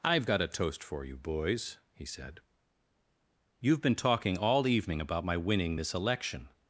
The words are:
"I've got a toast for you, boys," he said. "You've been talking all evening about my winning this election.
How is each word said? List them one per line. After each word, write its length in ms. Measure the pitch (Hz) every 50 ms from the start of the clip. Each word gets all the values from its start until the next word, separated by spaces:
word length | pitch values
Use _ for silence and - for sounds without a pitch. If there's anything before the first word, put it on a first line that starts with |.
| -
"I've 220 | 165 170 165 120
got 180 | 113 107 95
a 60 | 87
toast 360 | 78 - - 92 80 73 - -
for 200 | - 87 71 67
you, 140 | 67 65
boys," 600 | 65 69 80 80 78 78 87 117 117 - - - _ _ _ _
he 120 | - -
said. 360 | - - - - - 82 - _ _ _ _ _ _ _ _ _ _ _ _ _ _ _ _ _ _ _ _ _ _ _ _
"You've 220 | 120 127 160 143
been 140 | - 139 113
talking 420 | - - 127 117 113 - 101 92
all 300 | 87 104 110 127 139 131
evening 340 | 131 120 113 95 - 82 76
about 260 | 80 76 82 85 85
my 100 | 90 87
winning 420 | 85 82 95 107 98 87 82 82
this 180 | 78 80 - -
election. 560 | 90 92 117 123 - - - - 67 62 - _ _ _